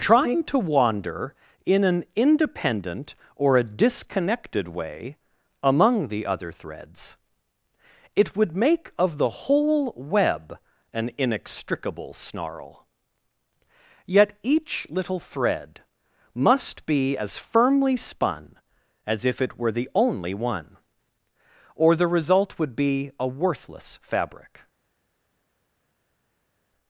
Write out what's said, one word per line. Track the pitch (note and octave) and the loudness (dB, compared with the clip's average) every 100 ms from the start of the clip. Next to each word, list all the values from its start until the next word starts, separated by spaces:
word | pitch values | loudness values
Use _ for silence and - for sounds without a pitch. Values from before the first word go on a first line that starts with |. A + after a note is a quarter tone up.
Trying | - A#3 A#3+ E4+ | 6 4 4 -2
to | - C4+ | 0 -2
wander | F3 C#3+ B2 G#2 F2+ E2+ C3 _ _ _ | 2 4 4 2 -6 -8 -10 _ _ _
in | - G3 | 0 2
an | G3 F3 - | 2 0 -2
independent | - C4+ D4+ D#4 - C#3+ A2 F2+ F2+ D3+ - _ | 0 4 4 2 0 -2 -2 -4 -8 -10 -18 _
or | - C#3 | 0 4
a | B2+ | 4
disconnected | A#2 G#2 B3 - - G3 F3 A#3 - G#2 F2 | 2 2 0 0 -6 -4 -2 -4 -4 -4 -4
way | E2+ D#2+ D2+ A2 - _ _ _ _ | -6 -8 -8 -12 -14 _ _ _ _
among | C#3 C#3 A3 A#3+ B2+ | 2 4 4 2 -2
the | G#2+ | -4
other | G2 F#2 E2+ | -2 -4 -6
threads, | - D#2+ D#2 D#2 F2 - - _ _ _ _ _ _ _ _ _ | -12 -14 -14 -16 -16 -18 -18 _ _ _ _ _ _ _ _ _
it | - G#3 | 0 0
would | G3 G3+ | 2 0
make | E3 B3+ E4 - - | 2 2 0 -2 -2
of | F3+ D3 | -2 2
the | B2+ - | -2 -2
whole | - C#4+ D4+ D4+ C4+ | 0 2 2 0 -2
web | - C#3 G3+ C#3+ D#2 D#2+ E2 _ _ _ | -8 -2 2 2 0 -8 -18 _ _ _
an | A2+ A#2 - | -4 -4 -2
inextricable | B2+ G#2+ - - - - G2+ E2 C#2+ | 0 0 -6 -14 -6 -4 -4 -6 -12
snarl. | - - G2 E2 D#2+ C#2 - _ _ _ _ _ _ _ _ _ _ _ _ - | -12 -12 -8 -8 -10 -16 -20 _ _ _ _ _ _ _ _ _ _ _ _ 2
Yet | F#3 G#3 - | 4 4 2
each | A#3+ D#4 - - - | 0 0 -2 -10 -6
little | F3 F3 F#3 | -6 -4 -6
thread | - C#3 A#2+ E2 D2 - _ _ _ _ _ | -6 -2 0 0 -6 -20 _ _ _ _ _
must | A#2+ D#3+ C4+ - - - | 2 4 4 0 -10 -2
be | D3 C3+ | 0 0
as | C3+ G#2+ - | -2 -6 -10
firmly | - A3+ B3 C#4 C4+ | 0 2 4 2 2
spun | B3+ - - A2 D#2 D#2 - _ _ _ _ | -2 -6 -2 -2 -2 -12 -20 _ _ _ _
as | - A2 | -4 -2
if | B2 B2 | -2 -2
it | C3 - | -4 -2
were | A#2 | -2
the | A2 A#2 | -2 -2
only | - B3 B2 F2+ | 0 2 0 -4
one, | G2 A#2+ F#2 D2 F#2+ _ _ _ _ _ _ _ _ _ | -4 -4 -4 -8 -20 _ _ _ _ _ _ _ _ _
or | - D#3+ | 2 4
the | E3 F3 | 4 2
result | E3+ D3+ F#3 G3 - | 0 4 2 2 -4
would | D3+ | -4
be | A#2+ C#3+ C#3 C#3 - | 0 0 0 -4 -4
a | C3 | -6
worthless | C3 F3+ D3 - D#2+ - - | -2 -2 -2 -10 -18 -16 -20
fabric. | _ G#2+ E2+ - - - _ _ _ _ _ _ _ _ _ _ _ _ _ _ _ _ _ _ _ _ _ _ | _ -2 -2 -8 -20 -20 _ _ _ _ _ _ _ _ _ _ _ _ _ _ _ _ _ _ _ _ _ _